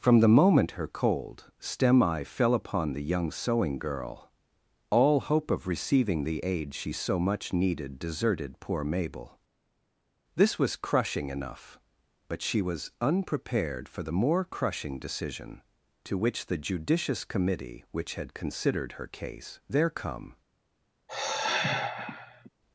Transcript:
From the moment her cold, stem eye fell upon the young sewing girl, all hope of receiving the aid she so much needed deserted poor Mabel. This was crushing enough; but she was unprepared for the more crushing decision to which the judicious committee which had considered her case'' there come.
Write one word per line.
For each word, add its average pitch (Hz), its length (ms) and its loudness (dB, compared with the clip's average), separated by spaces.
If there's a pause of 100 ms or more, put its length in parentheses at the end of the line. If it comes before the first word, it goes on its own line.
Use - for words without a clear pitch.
From 120 180 8
the 110 80 8
moment 139 440 8
her 80 160 -6
cold, 67 720 -4
stem 127 420 4
eye 82 220 2
fell 120 320 2
upon 82 380 -2
the 71 100 -4
young 85 280 0
sewing 98 460 0
girl, 64 540 -6 (580)
all 135 300 6
hope 151 320 0
of 85 160 0
receiving 92 560 2
the 76 200 -2
aid 80 300 -2
she - 180 -6
so 92 280 -2
much 95 340 0
needed 78 460 0
deserted 80 600 -2
poor 82 240 -4
Mabel. 73 560 -4 (960)
This 202 220 4
was - 180 2
crushing 98 540 0
enough; 67 480 -8 (500)
but - 140 -6
she 104 220 0
was 87 260 -4 (100)
unprepared 117 880 -2
for - 140 -8
the 78 100 -4
more 135 320 2
crushing 87 540 -4
decision 64 640 -8 (440)
to 101 120 -2
which 113 300 -2
the 90 100 -2
judicious 92 680 -2
committee 87 680 -2
which - 240 -6
had 73 180 -8
considered 78 600 -2
her 69 120 -10
case'' - 540 -12 (100)
there 151 220 2
come. 57 440 -8 (2500)